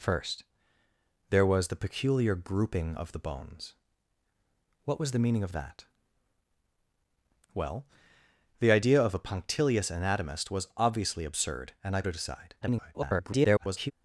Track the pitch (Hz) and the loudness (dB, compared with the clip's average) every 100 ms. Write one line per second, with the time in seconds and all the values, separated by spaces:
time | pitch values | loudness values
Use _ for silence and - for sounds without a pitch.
0 | - 80 - - - _ _ _ _ _ | 0 -2 -2 -12 -16 _ _ _ _ _
1 | _ _ _ 98 98 95 87 90 98 - | _ _ _ 4 6 4 0 -4 -6 -2
2 | 131 135 113 92 - 95 110 92 82 80 | 0 2 2 0 -2 0 0 0 -4 -6
3 | 80 80 82 69 - - - _ _ _ | -8 -8 -8 -8 -12 -16 -18 _ _ _
4 | _ _ _ _ _ _ _ _ - 143 | _ _ _ _ _ _ _ _ -6 -4
5 | 147 127 120 113 95 78 67 - - _ | -2 0 2 2 -2 -6 -8 -16 -20 _
6 | _ _ _ _ _ _ _ _ _ _ | _ _ _ _ _ _ _ _ _ _
7 | _ _ _ _ _ 104 73 101 - _ | _ _ _ _ _ -6 -6 -6 -12 _
8 | _ _ _ _ _ _ 117 107 117 139 | _ _ _ _ _ _ 6 6 6 6
9 | 113 92 - 95 - - 143 113 95 85 | 6 0 -4 -6 -4 0 2 2 0 -2
10 | 95 101 80 73 - 98 - - 117 113 | 0 0 -2 -6 -4 -4 -6 0 0 2
11 | 95 - 78 - - 64 65 _ 98 95 | -4 -4 -6 -4 -4 -4 -10 _ -4 -2
12 | 95 82 - 67 - - - 120 - - | -2 -6 -8 -10 -14 -8 -4 -2 -4 -8
13 | - 92 - 117 127 104 98 92 - _ | -2 -2 0 2 4 4 2 -6 -8 _